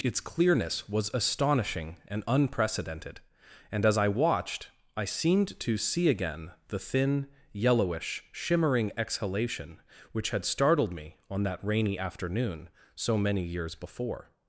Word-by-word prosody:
Its 125 - +1
clearness 175 -9 +2
was 105 0 -1
astonishing 120 - +1
and 105 +1 -5
unprecedented 110 - 0 0.5
and 105 0 0
as 110 0 +6
I 105 - +4
watched 145 +12 +1 0.3
I - - -1
seemed 190 +4 +2
to 115 -3 0
see 170 +11 +2
again 80 -3 -2 0.2
the 100 - -3
thin, 140 +5 0 0.2
yellowish, 105 -6 +1
shimmering 140 -11 +2
exhalation 115 0 -3 0.3
which 110 0 -2
had 105 -5 -1
startled 140 - +4
me 75 -2 -11
on 100 +1 -1
that 95 -2 -3
rainy 105 -2 +1
afternoon 90 -1 -4 0.3
so 115 -2 +1
many 100 -2 +1
years 85 -1 -5
before. - - -7
105 Hz, 135 wpm, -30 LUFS, 95-130 Hz, 0.5 s, as